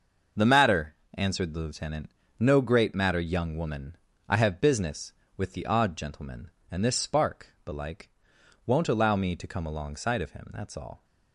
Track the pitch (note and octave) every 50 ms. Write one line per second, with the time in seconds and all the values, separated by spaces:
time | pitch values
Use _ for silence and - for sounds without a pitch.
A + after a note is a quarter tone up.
0 | _ _ _ _ _ _ _ G#2 G#2+ A#2 C3+ C#3+ C#3 A#2+ G2+ E2 D2+ D2+ _ _
1 | _ _ - - G2 G2 F2+ - F#2+ E2 D#2 E2 D#2+ D#2 D2+ - D#2+ D#2 D#2 D2+
2 | D2+ - _ _ _ _ _ _ A2 C3 C#3+ C#3 C3 G#2+ B2 A#2+ A2 - - F#2+
3 | F#2+ F#2+ F2 F2 F2 E2 F2 F2 E2+ E2 D#2 D#2+ E2 D#2 D2 C#2+ C#2 C#2 E2 _
4 | _ _ _ _ _ - G2+ G#2+ A#2 G#2 F2 - - D3 C#3 G#2+ F#2 D#2 C#2+ -
5 | - - _ _ _ _ _ - F#2+ - - F#2 D2 C#2 G#2 A#2 A2+ G2 D#2+ -
6 | D#2+ D2 C#2+ - D2+ C2+ B1+ A#1 - - _ _ _ _ E2 F2 G#2 B2 B2+ -
7 | - - - D3 D3 F#2+ - _ - _ _ _ _ D#2+ D2+ C#2+ D2 D#2 E2+ _
8 | - _ _ _ _ _ _ _ _ _ _ _ _ - A#2+ D#3 E3+ - B2 G#2+
9 | A2 A2 G#2 G2 F#2+ F2+ F2 F2 - - - F#2 E2 D#2 D#2 D#2 D2 D2 D2 -
10 | - A#2 B2 G#2+ D#2+ - - - - - - - G#2 - - - - - - _
11 | _ _ _ _ _ _